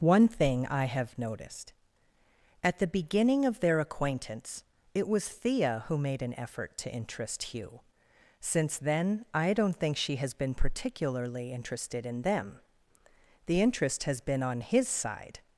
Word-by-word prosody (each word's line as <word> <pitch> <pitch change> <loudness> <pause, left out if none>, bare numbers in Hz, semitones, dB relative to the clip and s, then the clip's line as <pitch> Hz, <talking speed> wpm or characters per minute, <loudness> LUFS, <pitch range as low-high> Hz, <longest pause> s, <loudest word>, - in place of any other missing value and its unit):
One 185 +8 +9
thing 140 - +2
I 135 0 0
have 125 -1 -3
noticed. 110 -3 -8 0.9
At 180 0 +3
the 195 - +3
beginning 210 - +3
of 245 -4 +1
their 165 -3 +4
acquaintance 135 -7 -4 0.3
it 200 +1 +1
was 210 -3 +2
Thea 235 - 0
who 160 -2 0
made 135 -2 -2
an 120 0 -5
effort 120 - -8
to - - -6
interest 120 -2 -5
Hugh, - - -9 0.6
since 155 -3 +1
then 170 - +1
I 165 +6 +4
don't 210 -5 +3
think 150 -4 -1
she 145 -1 +1
has 135 -2 -3
been 135 -2 -2
particularly 130 - -4
interested 120 0 -6
in 120 0 -5
them. 195 - -1 0.9
The 170 +3 +3
interest 230 - +3
has 140 -5 -1
been 135 0 -1
on 125 -2 -1
his 245 - +3
side. 260 +1 -3
145 Hz, 155 wpm, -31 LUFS, 125-195 Hz, 0.9 s, One